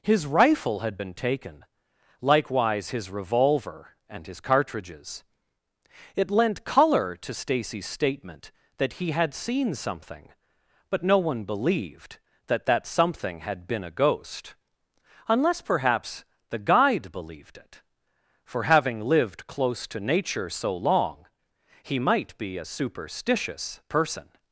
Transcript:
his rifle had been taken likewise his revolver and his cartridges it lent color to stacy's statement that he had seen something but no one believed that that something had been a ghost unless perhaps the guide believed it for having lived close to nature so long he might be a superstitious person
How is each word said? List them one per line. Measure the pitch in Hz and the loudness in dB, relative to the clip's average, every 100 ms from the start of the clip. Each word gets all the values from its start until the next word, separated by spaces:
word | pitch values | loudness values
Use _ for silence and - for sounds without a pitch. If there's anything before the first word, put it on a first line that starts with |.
his | - 214 | 4 2
rifle | 147 156 262 311 131 101 | 4 6 6 6 0 -2
had | 110 | -4
been | 98 95 | -4 -8
taken | 87 123 135 95 73 _ _ _ _ _ _ | -4 -2 -2 -6 -18 _ _ _ _ _ _
likewise | 127 151 147 131 113 104 95 | 4 4 4 0 2 0 -4
his | 120 90 | -6 -6
revolver | 101 90 120 135 147 95 78 - _ _ | -8 -2 2 4 2 -2 -16 -20 _ _
and | 101 82 | -14 -12
his | 90 | -12
cartridges | - 135 143 113 90 76 - - _ _ _ _ _ _ _ - - | 2 2 2 -6 -10 -16 -16 -16 _ _ _ _ _ _ _ -20 -8
it | - 196 | -4 0
lent | 202 233 202 | 2 2 -2
color | - - 320 214 92 90 | 2 6 6 4 0 -6
to | - | -10
stacy's | 113 - 131 110 107 - | -10 -2 -2 -2 -8 -10
statement | - 143 143 92 73 - _ _ _ | -2 -2 -2 -12 -16 -20 _ _ _
that | 135 | -4
he | - 175 | -2 -4
had | 151 165 | 0 -2
seen | - - 262 254 | -2 -4 -2 -2
something | 135 120 85 - 76 76 _ _ _ _ _ _ | -4 -6 -8 -12 -18 -18 _ _ _ _ _ _
but | 190 | -4
no | 180 196 | 2 2
one | 165 120 | 2 -2
believed | 101 101 135 180 87 - - - _ _ | -4 -2 0 0 -4 -12 -20 -20 _ _
that | - 117 - | -4 -2 2
that | 120 | 0
something | - - 170 - 98 82 | 2 0 0 0 -8 -6
had | 107 92 87 | -8 -8 -4
been | 117 | -6
a | 87 | -4
ghost | 82 147 113 - - - - _ _ _ _ _ - - | 2 2 2 -6 -16 -16 -20 _ _ _ _ _ -16 0
unless | 233 311 349 | 2 2 -2
perhaps | - 165 127 113 - - _ _ _ | -2 0 2 0 -4 -16 _ _ _
the | 110 | -6
guide | 104 196 277 170 87 | 4 4 4 2 -4
believed | 95 80 78 - - | -10 -10 -14 -18 -20
it | _ - _ _ _ _ _ _ | _ -20 _ _ _ _ _ _
for | _ 123 | _ -4
having | 110 160 131 113 | 6 6 6 -4
lived | 110 160 113 - - | 2 2 2 -4 -14
close | - 127 120 - | -2 -2 -2 -8
to | 107 | -6
nature | 101 170 - 117 90 | 0 0 -2 -6 -6
so | - 107 90 | -4 -4 -2
long | 117 180 90 73 - _ _ _ _ _ | 0 0 0 -6 -20 _ _ _ _ _
he | - 135 | -6 -2
might | 139 220 - - | 0 0 -2 -8
be | 104 92 | -8 -6
a | |
superstitious | 80 - 135 - 78 - - 240 - 71 - - _ | -10 -6 -6 -6 -12 -8 -2 -2 -2 -8 -12 -14 _
person | 147 160 - - _ _ | -2 -2 -6 -14 _ _